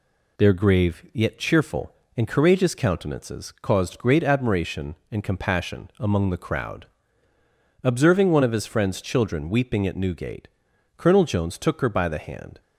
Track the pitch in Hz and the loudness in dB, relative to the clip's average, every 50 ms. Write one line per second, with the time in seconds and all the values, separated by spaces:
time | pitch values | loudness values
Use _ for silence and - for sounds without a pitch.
0 | _ _ _ _ _ _ _ - 107 104 95 87 107 101 95 92 90 87 82 - | _ _ _ _ _ _ _ 4 4 4 4 4 4 4 4 4 4 2 -2 -6
1 | - _ _ 120 110 107 - - - - 170 160 143 - - 69 - - _ _ | -20 _ _ -4 -4 -4 -4 -6 -2 2 2 2 2 0 -6 -8 -8 -10 _ _
2 | _ _ _ - 113 - - 143 147 175 185 185 220 208 - - - 101 85 - | _ _ _ -4 -4 0 0 2 4 4 4 4 2 -2 -2 -2 -2 -2 -2 -2
3 | - 76 67 62 - - - 71 - - - _ - - 110 98 92 85 - - | -4 -8 -8 -8 -10 -12 -12 -12 -12 -16 -18 _ -2 0 0 0 0 -2 -6 -4
4 | - 120 139 165 151 135 143 135 127 117 98 87 82 - - 80 71 71 78 _ | 0 2 2 2 2 0 0 0 0 0 0 0 -2 -4 -8 -8 -10 -10 -12 _
5 | _ _ - 104 - - 95 - - - 95 87 - - - - 107 - _ - | _ _ -8 -6 -4 -4 -6 -4 -2 -2 -2 -2 -4 -6 -12 -14 -16 -20 _ -6
6 | - 104 104 101 101 95 90 87 - - - 69 58 55 52 53 - _ _ _ | -2 0 0 0 0 0 -2 -4 -6 -6 -6 -6 -6 -8 -12 -16 -18 _ _ _
7 | _ _ _ _ _ _ _ _ _ _ _ _ _ _ _ _ - 131 123 123 | _ _ _ _ _ _ _ _ _ _ _ _ _ _ _ _ -2 -2 0 4
8 | 147 165 180 196 196 185 165 147 135 117 113 107 - - - 113 101 95 90 - | 4 4 6 6 4 4 4 4 2 2 0 -2 -4 -2 -2 -2 0 0 -2 -6
9 | - - - 131 113 92 87 76 73 80 101 120 127 _ - 104 98 95 - 90 | -10 -2 0 0 0 0 -2 -6 -4 -2 -2 -2 -2 _ -2 -2 -2 -2 -2 -2
10 | 95 92 85 - 71 60 52 50 - - _ _ _ _ _ _ _ _ _ _ | -4 -4 -4 -4 -8 -10 -10 -12 -16 -20 _ _ _ _ _ _ _ _ _ _
11 | - 165 185 202 175 - - 90 82 85 - - - 160 151 - 143 120 101 101 | 2 4 4 4 4 2 0 -2 -2 -4 -6 -2 -2 -2 -2 0 -4 -2 0 0
12 | 87 85 78 73 - - 65 - 50 50 - - _ _ _ | 0 0 -2 -6 -8 -10 -14 -14 -14 -18 -20 -20 _ _ _